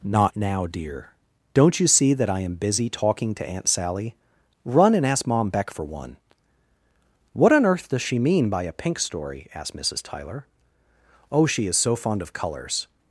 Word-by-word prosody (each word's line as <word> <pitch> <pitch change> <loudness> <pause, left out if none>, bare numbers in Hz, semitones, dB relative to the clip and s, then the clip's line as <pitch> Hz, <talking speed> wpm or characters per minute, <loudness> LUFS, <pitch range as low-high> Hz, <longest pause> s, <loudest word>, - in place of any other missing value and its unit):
"Not 100 -1 +1
now, 100 -3 -3
dear; 80 -6 -11 0.4
don't 150 +5 +5
you 180 - +2
see 140 -3 +6
that 125 -5 -1
I 95 -1 -2
am 90 -2 -6
busy 105 +6 -1
talking 105 0 -2
to - - -8
Aunt 95 0 -3
Sally? 95 +5 -2 0.5
Run 180 - +5
and 190 - +1
ask 135 0 0
Mom 115 -4 0
Beck 100 0 -3
for 80 - -10
one." 70 -5 -14 1.2
"What 185 - +6
on 295 -8 +6
earth 185 -2 0
does 130 -2 -2
she 125 - -2
mean 140 - +2
by 90 -3 -3
a 85 -2 -8
pink 170 - -5
story?" 70 -1 -6
asked - - -10
Missus - - -3
Tyler. - - -13 0.8
"Oh, 155 +2 +4
she 120 -8 -1
is 90 - +2
so 120 -1 +3
fond 110 -5 -4
of - - -16
colours. - - -5
110 Hz, 190 wpm, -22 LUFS, 95-135 Hz, 1.2 s, see